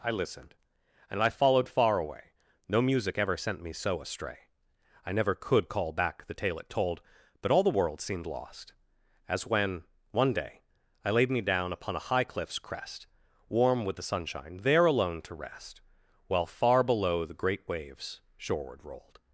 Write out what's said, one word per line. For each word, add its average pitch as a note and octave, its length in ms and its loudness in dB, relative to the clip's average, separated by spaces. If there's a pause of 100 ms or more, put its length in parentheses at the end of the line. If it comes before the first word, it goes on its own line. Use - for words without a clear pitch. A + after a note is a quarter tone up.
I A#2 60 0
listened, F2 460 -6 (560)
and G2+ 100 -2
I A2+ 80 4
followed C3 400 4
far A2 300 2
away D2+ 320 -8 (360)
No A2 140 2
music B2 380 0
ever F#2+ 180 0
sent G2 240 -6
me E2+ 100 -8
so E2+ 300 -4
astray, - 360 -10 (680)
I F2+ 60 -6
never G2 240 2
could - 340 2
call E2+ 220 -2
back E2+ 340 -2
the - 80 -10
tale F2 240 -4
it - 120 -14
told, F2+ 320 -2 (400)
But G2 100 0
all D#3+ 100 6
the F#3 160 2
world E2 240 0
seemed F2 240 -6
lost, - 480 -10 (540)
as F#2 180 -2
when, G2+ 380 0 (280)
one B2 220 4
day, D2 280 -6 (440)
I G#2 60 2
laid A2 180 4
me B2+ 120 0
down F#2 300 0
upon F2+ 240 -6
a D#2+ 120 -6
high B2+ 160 2
cliff's - 340 -6
crest, - 480 -10 (420)
Warm B2 380 4
with F#2+ 100 -2
the - 80 -10
sunshine, E2 600 -6
there D#3 240 6
alone F#2 360 2
to - 120 -12
rest, - 480 -14 (460)
While F2 180 2
far B2+ 360 4
below F#2 440 2
the D#2 80 -14
great - 340 -2
waves D2 540 -8 (160)
shoreward C#2 480 -6
rolled. - 340 -16 (140)